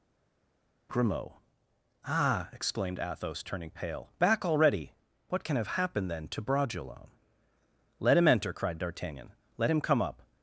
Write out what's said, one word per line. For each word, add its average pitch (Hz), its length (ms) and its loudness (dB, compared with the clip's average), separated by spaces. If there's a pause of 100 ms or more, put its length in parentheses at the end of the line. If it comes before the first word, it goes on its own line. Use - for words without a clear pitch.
(920)
"Grimaud." 98 440 0 (680)
"Ah!" 135 480 0
exclaimed 92 460 -4
Athos, 82 460 -6
turning 85 260 -6
pale. 78 480 -6
"Back 208 260 2
already! 147 460 2 (380)
What 180 160 -4
can 151 100 -2
have 113 240 -2
happened, 104 320 -2
then, 80 160 -4
to - 140 -6
Bragelonne?" 110 720 -4 (920)
"Let 123 160 6
him 170 100 6
enter," 104 260 4
cried 85 260 -4
D'Artagnan; 78 520 -6 (260)
"let 117 140 2
him 156 120 4
come 135 200 2
up." 82 220 -4 (200)